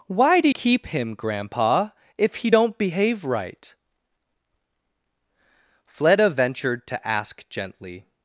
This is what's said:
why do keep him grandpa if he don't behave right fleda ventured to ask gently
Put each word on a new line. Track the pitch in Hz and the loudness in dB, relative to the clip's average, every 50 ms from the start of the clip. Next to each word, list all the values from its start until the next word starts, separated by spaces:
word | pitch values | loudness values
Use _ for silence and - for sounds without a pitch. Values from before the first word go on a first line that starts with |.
| _ | _
why | - 190 190 254 302 359 359 | -6 0 2 4 4 4 4
do | 320 294 | 4 2
keep | 262 - - 240 247 240 - | 0 2 0 0 0 0 0
him | - - 143 120 113 107 | -4 -6 -4 -4 -4 -8
grandpa | - - 110 107 101 104 101 - 120 113 110 127 170 208 214 _ _ _ _ _ | -6 -4 -4 -4 -4 -6 -6 -2 0 2 2 4 2 0 -4 _ _ _ _ _
if | - 208 214 - | -2 -2 -2 -2
he | - - | -4 0
don't | 226 220 220 226 233 208 | 4 4 4 4 2 0
behave | _ 214 185 160 190 202 226 240 208 170 | _ -4 -4 0 0 0 0 -2 -4 -4
right | 135 123 107 95 90 - _ - - _ _ _ _ _ _ _ _ _ _ _ _ _ _ _ _ _ _ _ _ _ _ _ _ _ _ _ _ _ _ _ _ _ _ _ _ _ _ _ _ _ _ _ | -4 -4 -4 -4 -8 -12 _ -20 -20 _ _ _ _ _ _ _ _ _ _ _ _ _ _ _ _ _ _ _ _ _ _ _ _ _ _ _ _ _ _ _ _ _ _ _ _ _ _ _ _ _ _ _
fleda | _ - - 143 160 190 202 214 202 | _ -6 0 4 4 4 6 4 2
ventured | 147 127 127 127 131 - - 131 123 120 _ | 2 2 0 0 0 -4 -4 -4 -4 -4 _
to | - 127 104 - | -10 -10 -8 -4
ask | 110 110 104 107 - - - - _ | -2 -4 -2 -4 -6 -14 -14 -16 _
gently | - 110 98 92 - _ 98 92 90 92 _ _ _ _ | -8 -8 -8 -8 -12 _ -16 -14 -14 -16 _ _ _ _